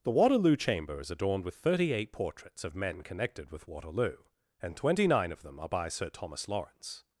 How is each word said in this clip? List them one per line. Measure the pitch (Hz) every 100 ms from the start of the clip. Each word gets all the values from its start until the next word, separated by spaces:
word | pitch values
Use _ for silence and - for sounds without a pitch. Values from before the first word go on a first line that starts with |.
The | -
Waterloo | 120 240 262 175
Chamber | 147 - 92 76 71
is | 71
adorned | 85 98 98
with | 90
thirty | - 156 180 175
eight | 113 110
portraits | - 90 - - -
of | 90
men | 80 95 -
connected | - 92 123 - 69
with | 78 -
Waterloo, | 76 78 90 110 - _ _ _ _
and | 90
twenty | 82 143 185
nine | 196 131 90
of | 78
them | 76 69
are | 80
by | 90 85
Sir | - 85
Thomas | - 87 73 -
Lawrence. | 101 - _ - - _ _